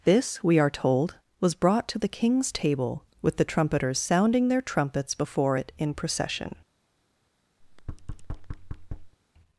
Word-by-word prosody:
This, 220 Hz, +7 st, +3 dB
we 170 Hz, -2 st, +5 dB
are 145 Hz, -2 st, +4 dB
told, 130 Hz, +4 st, 0 dB, 0.2 s
was 180 Hz, -2 st, +2 dB
brought 185 Hz, +8 st, +2 dB
to 225 Hz, -, -4 dB
the 205 Hz, -, -1 dB
king's 250 Hz, +6 st, +1 dB
table 145 Hz, -3 st, -2 dB, 0.2 s
with 160 Hz, -, 0 dB
the 160 Hz, -, +3 dB
trumpeters 145 Hz, -5 st, 0 dB
sounding 225 Hz, -, +3 dB
their 255 Hz, 0 st, +2 dB
trumpets 140 Hz, -, -2 dB
before 140 Hz, -2 st, -1 dB
it 130 Hz, -, -5 dB
in 150 Hz, -2 st, -3 dB
procession. 165 Hz, 0 st, -4 dB
160 Hz, 125 wpm, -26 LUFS, 140-205 Hz, 0.2 s, we